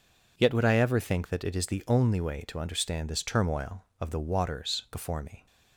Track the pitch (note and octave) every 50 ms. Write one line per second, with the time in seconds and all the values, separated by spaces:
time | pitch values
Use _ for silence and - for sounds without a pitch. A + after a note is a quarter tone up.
0 | _ _ _ _ _ _ _ _ A#2+ A#2+ - A#2 A2+ A2+ A2+ A2+ A#2+ B2 B2+ A#2
1 | - - F#2+ F2 F2 - F#2 F2 - F#2+ F2 F#2 F2 - G2 G2 - - A#2+ B2+
2 | B2+ A#2 G#2 F#2 E2+ D#2+ D2 C#2+ - - - E2 D#2+ F2+ F2+ - - - E2+ D#2+
3 | D#2 D#2 E2 - - - - A#2 G2 E2+ D#2 C#2+ C2+ B1+ - F#2+ _ _ _ _
4 | - D#2 D#2+ D#2 D2+ D#2+ F#2 F#2+ F2+ E2+ D#2 C2 - - - - - _ - -
5 | - - E2+ D#2 C#2 C2+ - - _ _ _ _ _ _ _